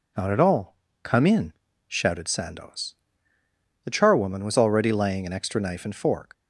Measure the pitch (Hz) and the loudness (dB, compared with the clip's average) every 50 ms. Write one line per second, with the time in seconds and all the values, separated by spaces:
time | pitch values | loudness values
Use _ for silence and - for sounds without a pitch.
0 | _ _ _ - 92 98 101 107 165 196 180 117 90 _ _ _ _ _ _ _ | _ _ _ -4 -2 0 2 4 4 4 4 0 -2 _ _ _ _ _ _ _
1 | _ - - 117 139 185 226 196 90 80 _ _ _ _ _ _ _ _ - - | _ 0 2 4 4 4 4 2 0 -4 _ _ _ _ _ _ _ _ -8 -2
2 | - 95 87 87 82 - - - 87 80 - - - 73 _ - - - _ _ | -2 -2 -2 -2 -6 -8 -6 -6 -8 -10 -12 -16 -18 -16 _ -14 -14 -14 _ _
3 | _ _ _ _ _ _ _ _ _ _ _ _ _ _ _ _ _ - - - | _ _ _ _ _ _ _ _ _ _ _ _ _ _ _ _ _ -8 0 4
4 | 202 214 202 131 98 95 92 98 101 104 101 120 117 107 107 110 107 113 110 104 | 4 4 4 4 2 -2 -4 -6 -6 0 2 4 4 4 4 2 2 2 0 0
5 | 104 98 95 95 92 87 92 95 - - - 113 98 90 87 87 - 104 104 - | 0 -2 -2 -4 -6 -6 -6 -6 -8 -4 -4 -4 -4 -4 -6 -6 -8 -10 -10 -4
6 | - 156 113 78 - _ - _ _ | -2 -2 -2 -2 -6 _ -20 _ _